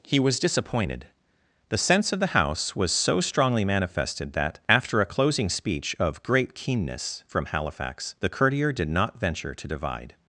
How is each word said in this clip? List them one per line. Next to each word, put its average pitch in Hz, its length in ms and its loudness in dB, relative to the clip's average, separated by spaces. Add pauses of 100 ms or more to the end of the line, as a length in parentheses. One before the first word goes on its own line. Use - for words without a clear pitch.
He 143 160 2
was 131 200 2
disappointed. 107 680 -2 (600)
The 110 80 0
sense 202 340 4
of 196 80 -2
the 190 80 0
House 78 480 0
was 92 160 2
so 165 300 2
strongly 127 420 2
manifested 87 720 -2
that, 76 340 -2
after 117 320 4
a 101 60 4
closing 139 420 0
speech, - 520 -4
of 82 220 0
great 127 320 0
keenness, 87 720 -4
from 76 180 -2
Halifax, 73 720 -6
the 98 80 -2
courtier 139 460 0
did 87 160 -2
not 90 300 0
venture 82 340 -4
to - 140 -12
divide. 69 480 -6 (200)